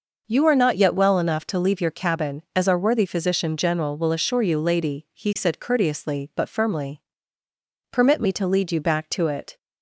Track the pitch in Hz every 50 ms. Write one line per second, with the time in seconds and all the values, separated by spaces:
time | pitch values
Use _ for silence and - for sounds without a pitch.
0 | _ _ _ _ _ - 214 262 311 320 294 262 247 254 - 180 202 175 170 190
1 | 196 196 196 180 170 170 156 156 - - - 180 175 190 202 - 175 165 - -
2 | - 175 165 147 156 143 139 147 _ _ _ 185 180 190 180 175 185 214 247 240
3 | 196 - - 175 160 180 175 - - 160 156 151 - 170 175 175 156 147 143 151
4 | 165 160 165 160 - - 247 247 226 180 160 151 156 170 175 175 165 147 139 143
5 | _ _ _ - - 208 202 - - 180 156 _ - - 240 247 190 156 147 -
6 | - - 143 143 139 - _ - 147 - - - 220 226 185 151 139 139 147 -
7 | _ _ _ _ _ _ _ _ _ _ _ _ _ _ _ _ _ _ - -
8 | 247 262 294 - - 190 190 - 196 180 190 196 196 170 170 160 147 170 156 156
9 | - _ - - 170 156 143 - - - - _ _ _ _ _